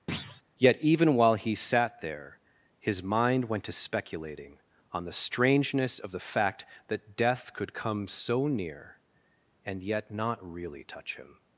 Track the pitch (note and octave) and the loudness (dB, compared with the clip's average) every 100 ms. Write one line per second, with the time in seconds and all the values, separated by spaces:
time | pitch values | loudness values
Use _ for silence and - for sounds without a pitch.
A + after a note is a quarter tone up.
0 | - - - - _ _ B2 A#2 D#3 D#3+ | -6 -8 -8 -18 _ _ 6 6 4 6
1 | E3 B2 A#2 A2 A2 G#2 - A#2+ A#2 - | 6 8 6 4 0 -2 2 2 2 -4
2 | D#2+ D2+ C#2 - _ _ _ _ - F#2 | -8 -8 -12 -20 _ _ _ _ -4 -4
3 | F#2+ A2 A#2+ C3 A#2+ G#2+ - - - G#2+ | 0 2 4 2 0 -4 -4 -6 -4 -6
4 | - E2+ D#2 D2 C#2+ C#2+ _ _ _ F2+ | -6 -10 -8 -12 -16 -20 _ _ _ -8
5 | F2 - - - B2+ C#3 C3+ C3+ B2+ - | -6 -6 -6 2 4 4 2 0 -2 -4
6 | G2 F#2 - A#2 G2 - - - - G#2 | -8 -8 -4 0 0 -2 -18 -20 -8 -8
7 | - G2+ A#2 B2 - - G2 - A2+ G#2 | -8 0 2 2 -6 -8 -8 -4 -4 -2
8 | G2 - - A#2+ D3 B2 E2+ C#2+ - - | -4 -6 -2 0 0 -2 -4 -8 -18 -20
9 | _ _ _ _ _ _ - F#2+ F#2 G#2+ | _ _ _ _ _ _ -10 -8 -4 -4
10 | - G#2+ A2+ A2 F#2 E2+ F2 C#2 - - | -4 -4 -2 -4 -8 -8 -8 -10 -14 -14
11 | - - C#2 C#2 _ | -12 -14 -16 -20 _